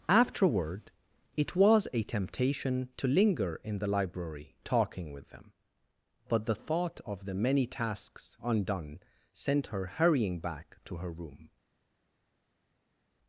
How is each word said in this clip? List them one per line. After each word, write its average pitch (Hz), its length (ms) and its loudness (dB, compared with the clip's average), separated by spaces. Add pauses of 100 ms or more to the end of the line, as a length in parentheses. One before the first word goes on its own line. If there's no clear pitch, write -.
Afterward 127 800 2 (460)
it - 180 -2
was 202 380 6
a 117 100 2
temptation 127 960 -2
to - 100 0
linger 135 560 2
in 104 160 -2
the 101 80 0
library 87 760 -2
talking 92 500 0
with 71 160 -12
them, - 240 -20 (720)
but 110 200 0
the 113 80 2
thought 170 500 -4
of 98 200 -6
the 95 100 -4
many 123 320 2
tasks - 760 -6
undone 98 600 0 (320)
sent 143 340 0
her 95 200 -4
hurrying 120 520 2
back 82 460 -8
to 90 120 -8
her 87 140 -4
room. 80 400 -12 (1800)